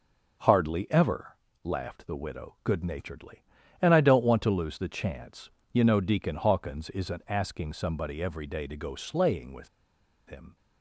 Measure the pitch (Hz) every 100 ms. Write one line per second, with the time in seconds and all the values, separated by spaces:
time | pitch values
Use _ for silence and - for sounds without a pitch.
0 | _ _ _ _ - 98 78 82 107 160
1 | 143 76 - _ _ _ 85 71 60 -
2 | - 76 76 62 - _ - 95 85 73
3 | - 69 - - _ _ _ _ 175 165
4 | 143 131 120 113 117 95 80 - 90 -
5 | 98 64 - - - _ _ 123 117 107
6 | 92 101 - 76 110 95 - 73 - 98
7 | 90 87 - 101 92 - 78 - 90 80
8 | 76 73 87 80 76 78 69 76 76 67
9 | - 156 185 87 64 64 - _ _ _
10 | _ _ _ 71 80 _ _ _